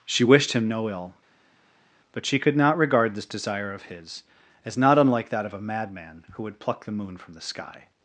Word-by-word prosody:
She 120 Hz, -, +1 dB
wished 140 Hz, +4 st, +6 dB
him 115 Hz, -3 st, 0 dB
no 110 Hz, 0 st, -3 dB
ill, 90 Hz, -2 st, -10 dB, 1.0 s
but -, -, -10 dB
she 135 Hz, -, +1 dB
could 145 Hz, +1 st, +1 dB
not 145 Hz, +2 st, +4 dB
regard 120 Hz, -9 st, +2 dB
this 105 Hz, -, -9 dB
desire 100 Hz, -2 st, -6 dB
of 100 Hz, -, -14 dB
his 85 Hz, -2 st, -15 dB, 0.4 s
as 115 Hz, +1 st, -10 dB
not 135 Hz, +3 st, +6 dB
unlike 125 Hz, -5 st, +3 dB
that 105 Hz, -3 st, -4 dB
of 105 Hz, -, -10 dB
a 100 Hz, -, -12 dB
madman 95 Hz, -7 st, -9 dB
who 115 Hz, -, -11 dB
would 105 Hz, -1 st, -12 dB
pluck -, -, -6 dB
the 110 Hz, -, -11 dB
moon 100 Hz, -3 st, -8 dB
from 85 Hz, -2 st, -21 dB
the 80 Hz, -, -22 dB
sky. -, -, -11 dB
110 Hz, 215 wpm, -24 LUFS, 100-125 Hz, 1.0 s, wished